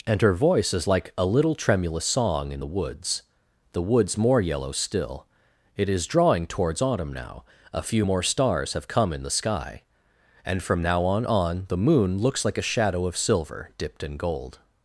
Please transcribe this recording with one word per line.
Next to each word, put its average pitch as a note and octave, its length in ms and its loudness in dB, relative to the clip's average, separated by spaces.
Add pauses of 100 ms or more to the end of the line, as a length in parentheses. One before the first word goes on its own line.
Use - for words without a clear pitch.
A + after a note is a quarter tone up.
And G#2+ 160 2
her G#2 120 6
voice A#2 400 2
is F2 140 -2
like F#2+ 300 2
a F#2 80 2
little D3+ 300 2
tremulous F2 500 0
song D#2 460 0
in C#2+ 100 -8
the C#2+ 80 -6
woods. D#2 560 -6 (500)
The F2 100 -2
woods G#2+ 340 2
more A#2 240 4
yellow C#2+ 300 -2
still. - 560 -4 (500)
It G2+ 120 0
is F#2 180 0
drawing C#3+ 400 4
towards E2+ 340 -2
autumn G2 320 -2
now; A#1+ 300 -12 (300)
a - 100 -4
few G#2+ 220 0
more F#2+ 200 2
stars F2+ 520 0
have E2+ 140 -6
come G2 260 0
in C2+ 80 -6
the C#2 140 -4
sky, G2 480 -4 (600)
and F#2 180 -2
from F2+ 200 0
now F2 240 2
on G2+ 180 0
on F#2 440 0
the F2+ 100 -2
moon G2+ 400 4
looks B2 260 -2
like G#2 140 -2
a - 140 -6
shadow F2+ 340 0
of F2 100 -4
silver - 600 -2
dipped - 260 -8
in D2 140 -8
gold. D2 400 -6 (260)